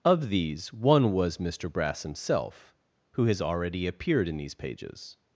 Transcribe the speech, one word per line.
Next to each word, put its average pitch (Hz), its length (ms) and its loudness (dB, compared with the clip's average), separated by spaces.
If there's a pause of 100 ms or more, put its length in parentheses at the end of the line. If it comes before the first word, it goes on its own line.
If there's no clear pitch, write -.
Of 165 260 4
these, 85 440 -2
one 127 380 6
was 92 280 0
Mister 85 300 -4
Brass 76 320 -4
himself, - 720 -4 (380)
who 123 140 0
has 104 140 2
already 87 460 -2
appeared 104 420 0
in 78 100 -4
these 71 180 -10
pages. - 640 -12 (180)